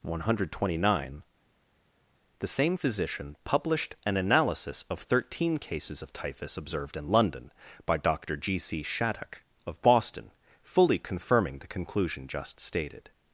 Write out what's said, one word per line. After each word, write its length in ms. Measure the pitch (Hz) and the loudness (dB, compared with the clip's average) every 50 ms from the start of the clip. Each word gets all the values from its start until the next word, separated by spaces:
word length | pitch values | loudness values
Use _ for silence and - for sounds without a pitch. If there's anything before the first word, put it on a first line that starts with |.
| - | -4
One 180 | 85 82 80 | -4 -6 -2
hundred 300 | 80 110 117 104 98 80 | 0 0 0 0 0 -4
twenty 380 | - - 104 95 82 82 92 104 | -2 -2 -2 0 0 2 2 2
nine, 320 | 101 78 67 65 69 76 - _ _ _ _ _ _ _ _ _ _ _ _ _ _ _ _ _ _ _ _ _ _ _ | 2 2 -2 -6 -10 -14 -16 _ _ _ _ _ _ _ _ _ _ _ _ _ _ _ _ _ _ _ _ _ _ _
the 80 | - | -4
same 280 | - - - 139 165 | -2 2 2 2 2
physician 640 | 185 185 - 135 107 104 85 78 - - 76 71 76 _ _ | 2 0 0 0 0 0 -2 -2 -2 -6 -8 -10 -12 _ _
published 520 | - - 151 - 165 160 151 - - - _ - | 0 0 0 2 0 -2 -2 -2 -6 -10 _ -4
an 100 | 107 98 | 0 0
analysis 680 | 98 92 98 120 151 156 101 78 - - - 71 - - _ | 0 2 4 4 4 4 2 0 -2 -4 -2 -4 -4 -4 _
of 120 | 92 87 | -8 -8
thirteen 580 | - - 123 123 - _ - - 170 170 160 147 | 0 2 2 2 2 _ -4 -2 -2 0 0 -2
cases 420 | - - - 76 - - 76 - | -4 -6 -6 -4 -4 -4 -6 -6
of 120 | - - | -10 -10
typhus 440 | - - - 73 67 - - 78 - | -12 -8 -8 -8 -8 -8 -6 -6 -6
observed 400 | - 78 73 82 76 71 71 - | -6 -4 -4 -4 -4 -6 -6 -8
in 140 | 78 73 73 | -8 -2 4
London 420 | 104 113 113 87 71 62 60 - _ _ - - - - - | 4 4 4 4 0 -6 -14 -18 _ _ -20 -20 -20 -8 -2
by 100 | - 82 | 0 0
Doctor 400 | 78 - 80 78 - - - 76 | 2 2 2 0 0 -2 -6 -4
G 220 | 73 - - 95 87 | -4 -2 -2 -2 -2
C 240 | - - 82 80 | -2 -2 -4 -4
Shattuck, 600 | 73 - - - 117 113 107 - - _ - - _ _ _ _ _ | -4 -6 -4 -2 -2 -2 -2 -6 -10 _ -14 -20 _ _ _ _ _
of 160 | - 90 _ | -10 -10 _
Boston, 500 | - 120 123 117 - - - - 55 - _ _ _ _ - _ | 6 8 8 8 4 0 -8 -10 -14 -14 _ _ _ _ -20 _
fully 360 | _ - - 185 185 160 113 - | _ 2 6 6 8 8 6 2
confirming 600 | - - 101 87 - - 127 117 98 69 67 67 | 0 -4 -6 -6 0 4 4 4 4 2 -4 -10
the 140 | - - | -12 -8
conclusion 540 | - 92 85 - - 104 95 80 - 67 65 | -6 -6 -6 -2 0 0 0 0 -2 -8 -10
just 340 | 67 - 73 69 - - - | -8 -8 -6 -6 -6 -6 -6
stated. 480 | - - - 87 78 69 - - _ - _ _ _ _ | -6 -2 -2 -4 -4 -4 -10 -16 _ -20 _ _ _ _